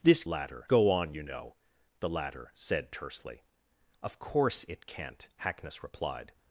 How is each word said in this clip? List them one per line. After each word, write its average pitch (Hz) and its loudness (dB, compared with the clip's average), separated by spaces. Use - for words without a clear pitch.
"This 165 8
latter 69 -6
go 110 8
on, 87 2
you 76 -8
know," 67 -10
the 87 -2
latter 69 -6
said - -4
tersely. - -12
"Of - -8
course - 0
it - -12
can't," - -12
Hackness - -8
replied. 62 -8